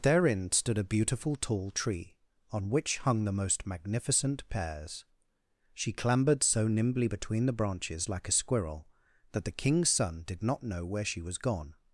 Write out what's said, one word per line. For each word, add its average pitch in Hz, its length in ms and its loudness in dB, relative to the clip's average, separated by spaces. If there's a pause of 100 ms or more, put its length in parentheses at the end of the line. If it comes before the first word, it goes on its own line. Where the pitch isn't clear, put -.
Therein 139 500 4
stood 107 280 2
a 104 40 0
beautiful 110 520 0
tall 98 340 -2
tree 90 480 -4 (320)
on 101 220 -2
which 147 280 0
hung 113 240 2
the 101 80 0
most 98 360 -2
magnificent 110 840 -2
pears. 78 560 -6 (720)
She - 180 -4
clambered 131 480 2
so 110 260 4
nimbly 120 400 2
between 110 420 0
the 127 60 0
branches 95 540 -2
like 92 220 -4
a - 20 0
squirrel 78 560 0 (460)
that 107 100 -2
the 95 80 -4
King's 156 380 2
son 82 360 0
did 87 160 -6
not 120 220 -2
know 87 220 -4
where 104 180 -2
she - 160 -4
was 87 180 -6
gone. 80 360 -4 (200)